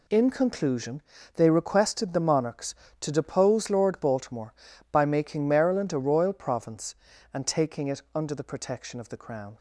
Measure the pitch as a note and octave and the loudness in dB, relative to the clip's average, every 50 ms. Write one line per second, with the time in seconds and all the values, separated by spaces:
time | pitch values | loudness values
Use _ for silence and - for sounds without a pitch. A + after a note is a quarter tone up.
0 | _ _ G#3 A3 A#3+ C4 - - C4 A#3+ - - E3 C#3 B2+ A#2 - A2+ B2+ D3+ | _ _ 2 4 4 2 2 2 -2 -2 0 -2 0 0 0 -2 -4 -8 -12 -12
1 | _ _ - - - - _ - E3 E3 D#3+ E3 D#3+ - - G3 G#3+ - - - | _ _ -20 -20 -20 -14 _ 4 6 6 6 4 2 2 2 2 2 2 -2 -6
2 | A#3 F3+ E3+ F3+ E3 D#3+ D3 C3+ A#2+ A#2 - - - - - _ - - - _ | -6 -2 -2 0 2 4 2 2 2 -2 -8 -10 -12 -12 -12 _ -20 -20 -16 _
3 | - - C#3+ D#3 D3 - - F#3 F#3+ G3+ A3 A3 G3+ - G3+ G3 G3 F#3+ F3+ - | -8 -2 -2 -2 -2 0 2 4 4 6 4 2 0 0 2 2 2 2 0 0
4 | - C#3+ C3 C3 - - B2 A#2 G#2+ A2+ _ _ - - - - _ _ - D3+ | 0 0 0 0 -2 -8 -10 -10 -10 -12 _ _ -20 -20 -20 -20 _ _ 2 2
5 | D3 D3 D3 D3 D3 - - D3+ C#3+ C#3+ D3 D3+ D#3+ F3 F#3 G3 G3+ F#3 E3+ C#3 | 2 4 2 0 -2 -4 -6 -4 0 2 4 4 4 4 2 0 -2 -2 -4 -2
6 | C3 C#3+ D3 D#3+ F3 G3 G3 _ - C#3+ B2 A2+ - A#2 A2+ - - - - _ | 0 2 2 2 2 0 -2 _ -4 -2 -2 -2 -4 -10 -14 -12 -14 -16 -16 _
7 | _ _ - - - _ - C3+ C3 - - E3 D#3 D3+ - - C#3+ C#3 C#3 - | _ _ -20 -20 -20 _ -10 -6 -6 -4 0 0 -2 -2 -2 -6 -4 -4 -6 -6
8 | _ _ _ D#3 D#3 D3 D3 C3+ C#3 - - C3 - - B2+ - - - - A#2+ | _ _ _ -6 -4 -4 -6 -8 -8 -10 -10 -10 -8 -8 -8 -10 -10 -12 -12 -12
9 | A2+ - A#2+ - - - A#2 G#2+ G2+ G2+ A2 _ | -12 -12 -14 -14 -12 -12 -12 -12 -12 -14 -16 _